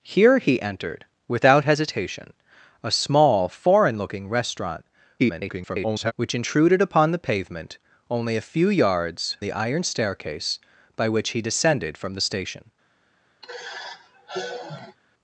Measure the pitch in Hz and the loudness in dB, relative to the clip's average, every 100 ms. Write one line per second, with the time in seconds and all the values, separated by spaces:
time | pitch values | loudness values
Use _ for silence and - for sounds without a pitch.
0 | - 180 226 262 - 127 104 95 90 - | -2 4 6 6 2 0 -2 -6 -8 -10
1 | - _ - 120 135 143 143 147 156 - | -16 _ -4 4 6 6 4 0 0 -4
2 | 95 - - - _ _ _ _ 113 - | -6 -10 -16 -20 _ _ _ _ -4 -4
3 | - 143 151 104 92 - 180 202 175 107 | 2 4 6 4 0 0 4 4 4 0
4 | 98 98 98 120 120 - 95 80 _ _ | -6 -8 -4 -4 -4 -6 -8 -8 _ _
5 | _ _ 120 - 98 92 90 98 92 90 | _ _ 0 0 -8 -10 -6 -4 -2 -2
6 | 113 - 117 123 - 151 165 185 196 160 | -4 -4 -4 -4 0 4 4 4 4 4
7 | 156 175 - 104 90 85 - - _ _ | 2 0 -2 -4 -4 -12 -14 -18 _ _
8 | _ 120 117 110 - 160 185 190 104 90 | _ -4 -2 -4 -2 0 2 4 4 2
9 | 85 85 - - 101 101 113 151 175 - | -2 -6 -10 -6 -6 -4 -2 -2 -4 -2
10 | 107 95 - 76 - - _ _ _ - | -4 -4 -10 -8 -8 -8 _ _ _ -4
11 | 113 110 104 117 110 - 160 135 82 76 | 0 0 -2 -4 -4 0 0 0 -4 -8
12 | 95 95 - 101 90 - - _ _ _ | -10 -6 -4 -4 -8 -12 -20 _ _ _
13 | _ _ _ _ - - - - - - | _ _ _ _ -18 -16 -14 -14 -16 -18
14 | _ _ - - - 165 - 160 196 _ | _ _ -12 -10 -8 -12 -12 -16 -16 _
15 | _ _ | _ _